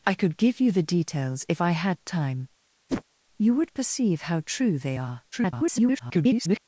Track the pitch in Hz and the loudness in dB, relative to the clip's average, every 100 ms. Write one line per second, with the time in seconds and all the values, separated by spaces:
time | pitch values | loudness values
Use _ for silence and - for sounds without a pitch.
0 | - 190 190 - 233 - 254 190 156 175 | -2 0 0 2 0 4 2 2 2 0
1 | 156 147 131 131 - 170 175 165 196 175 | 0 -2 -2 -4 -4 0 0 2 0 -4
2 | - 175 139 127 131 _ _ _ _ - | -4 -2 -2 -4 -8 _ _ _ _ -8
3 | _ _ _ - 220 247 330 - 254 - | _ _ _ 0 2 2 0 -4 -4 0
4 | 226 160 - 165 - - 247 147 135 127 | 0 0 -2 -4 -4 -2 0 0 -2 -4
5 | 127 120 _ - 196 120 339 - 240 269 | -6 -8 _ -2 -2 0 -2 2 2 2
6 | 123 180 156 226 - 196 | 0 2 2 2 0 -2